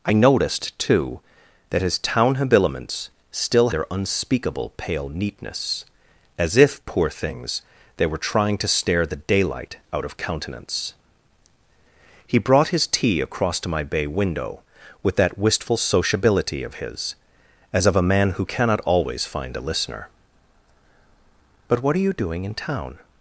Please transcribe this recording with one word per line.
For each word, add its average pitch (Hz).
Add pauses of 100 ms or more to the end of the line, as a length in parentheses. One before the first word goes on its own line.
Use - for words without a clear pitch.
I 104
noticed; 107
too, 69 (480)
that 90
his 90
town 123
habiliments 95 (220)
still 120
their 78
unspeakable 92
pale 71
neatness, - (540)
as 87
if, 135
poor 80
things, 62 (360)
they 87
were 78
trying 104
to 101
stare 85
the 73
daylight 87 (140)
out 73
of -
countenance. - (1300)
He 123
brought 131
his -
tea 95
across 85
to 90
my 78
bay 76
window, 76 (420)
with 98
that 92
wistful 110
sociability 95
of -
his, - (580)
as 92
of 95
a 92
man 98
who 92
cannot 113
always 76
find 65
a 64
listener. 65 (1600)
"But 120
what 143
are 190
you 190
doing 90
in 104
town?" 78 (200)